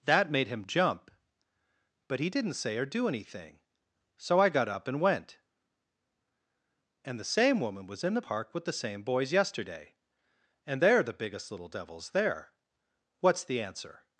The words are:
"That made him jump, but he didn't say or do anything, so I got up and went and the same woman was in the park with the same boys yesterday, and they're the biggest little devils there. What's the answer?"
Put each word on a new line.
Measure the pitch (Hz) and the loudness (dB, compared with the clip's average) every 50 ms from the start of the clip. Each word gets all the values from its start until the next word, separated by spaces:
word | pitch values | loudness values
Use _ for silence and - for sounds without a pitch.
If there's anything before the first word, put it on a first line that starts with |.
| _ | _
"That | - 151 185 202 156 | 6 6 6 6 4
made | 143 135 131 | 2 0 0
him | 101 120 110 98 | 0 -2 -8 -8
jump, | - - 185 185 156 98 - _ - _ _ _ _ _ _ _ _ _ _ _ _ _ _ _ _ _ _ _ | -2 2 4 4 4 2 -2 _ -20 _ _ _ _ _ _ _ _ _ _ _ _ _ _ _ _ _ _ _
but | _ 135 123 | _ -4 -2
he | 151 185 | -2 0
didn't | 185 277 240 190 135 | 0 -2 -2 -2 -4
say | - - 120 107 | -4 -4 -4 -2
or | 117 135 | -2 -4
do | 139 - 233 247 | -2 -2 -2 -2
anything, | 220 143 107 - - - 98 82 78 - _ _ _ _ _ _ _ _ _ _ _ _ | 0 -2 -4 -6 -10 -14 -14 -14 -14 -20 _ _ _ _ _ _ _ _ _ _ _ _
so | _ - - 175 185 | _ 0 2 4 6
I | 196 196 | 6 6
got | 147 139 120 | 6 4 2
up | 107 101 98 - | 2 -2 -6 -4
and | - 131 143 | -4 -2 2
went | 165 196 170 101 80 - - _ _ _ _ _ _ _ _ _ _ _ _ _ _ _ _ _ _ _ _ _ _ _ _ _ _ _ _ _ _ _ _ _ _ | 4 4 4 2 -2 -10 -20 _ _ _ _ _ _ _ _ _ _ _ _ _ _ _ _ _ _ _ _ _ _ _ _ _ _ _ _ _ _ _ _ _ _
and | 139 123 110 | -10 -8 -8
the | 101 - - 214 | -6 -2 2 4
same | 240 269 277 208 | 4 4 4 2
woman | 127 107 95 98 95 | 0 -2 -4 -6 -10
was | 90 101 - - | -10 -8 -4 -4
in | 180 214 | -2 -2
the | 123 | -2
park | - - 107 107 110 _ | -2 -2 -4 -4 -4 _
with | - 170 - | -8 -6 -6
the | - | -6
same | 156 - - 110 101 101 104 | -6 -6 -6 -6 -8 -6 -2
boys | 127 127 127 135 131 | 0 0 0 2 2
yesterday, | 160 196 196 - - - 101 87 85 80 76 - _ _ _ _ _ _ _ _ _ _ _ _ _ _ _ | 2 2 2 2 -2 -8 -8 -8 -10 -12 -14 -18 _ _ _ _ _ _ _ _ _ _ _ _ _ _ _
and | 151 139 135 | -6 0 4
they're | 160 196 247 226 | 4 6 6 4
the | 156 117 | 2 0
biggest | 107 - 113 104 98 92 - - | -4 -6 -6 -6 -6 -8 -10 -10
little | 107 87 87 85 | -10 -10 -10 -10
devils | - 101 87 - 82 82 - - | -10 -10 -10 -10 -12 -14 -14 -2
there. | - 185 214 185 - 78 78 _ _ _ _ _ _ _ _ _ _ _ _ _ _ _ | 0 0 0 2 -2 -4 -10 _ _ _ _ _ _ _ _ _ _ _ _ _ _ _
What's | - 185 175 - - | 2 2 2 2 -4
the | - 131 120 | -4 -4 -4
answer?" | 107 95 87 - - 80 - - _ _ _ | -4 -6 -8 -12 -14 -14 -18 -20 _ _ _